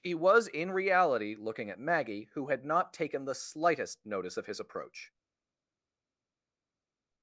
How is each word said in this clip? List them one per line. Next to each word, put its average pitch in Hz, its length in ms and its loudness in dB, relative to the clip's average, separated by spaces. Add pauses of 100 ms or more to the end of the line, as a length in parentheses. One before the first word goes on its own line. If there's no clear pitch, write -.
He 175 140 -4
was 190 320 6
in 165 240 -4
reality 180 680 2
looking 107 320 -6
at 92 100 -10
Maggie 120 540 0
who 143 140 -4
had 135 180 -2
not 160 280 0
taken 143 320 -4
the 131 100 -4
slightest 151 680 -2
notice 95 320 -4
of 107 120 -6
his 104 120 -8
approach. - 520 -12 (2000)